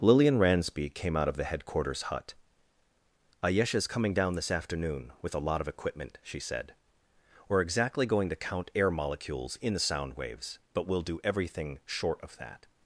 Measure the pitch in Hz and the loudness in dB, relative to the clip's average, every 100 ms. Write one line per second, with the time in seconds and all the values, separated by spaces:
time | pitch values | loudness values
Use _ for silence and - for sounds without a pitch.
0 | 101 131 147 127 92 90 82 - 73 - | 8 8 8 6 6 6 2 -4 -6 -4
1 | 87 78 71 71 71 76 - 80 69 65 | -2 0 0 0 -4 -6 -4 -2 -2 -6
2 | - - - - _ _ _ _ _ _ | -6 -8 -10 -20 _ _ _ _ _ _
3 | _ _ _ _ 90 95 120 113 - 120 | _ _ _ _ 0 2 2 0 -2 -2
4 | 110 95 92 90 - 85 - 82 82 69 | 0 2 2 0 -2 -4 -2 -4 -4 -4
5 | 62 - 85 76 76 78 76 - - 76 | -10 -10 -6 -4 -2 -2 -2 -4 -6 -6
6 | 67 - - 71 - 60 - - _ _ | -12 -14 -12 -10 -8 -8 -8 -18 _ _
7 | _ _ _ - - 98 85 101 120 - | _ _ _ -20 0 2 2 2 0 2
8 | 123 104 92 - - 92 90 104 95 82 | 2 2 2 -4 -4 -6 -4 2 2 2
9 | 71 71 - 69 64 - 120 101 - 73 | -2 -4 -6 -6 -6 -6 -4 0 0 -2
10 | 69 64 64 57 - - _ - 87 92 | -4 -6 -10 -8 -12 -14 _ -4 -2 -2
11 | 87 82 101 98 87 - 76 69 - - | -2 -4 -2 -2 -4 -6 -8 -10 -10 -4
12 | 87 78 - - 57 - _ _ | -2 -2 -8 -14 -16 -16 _ _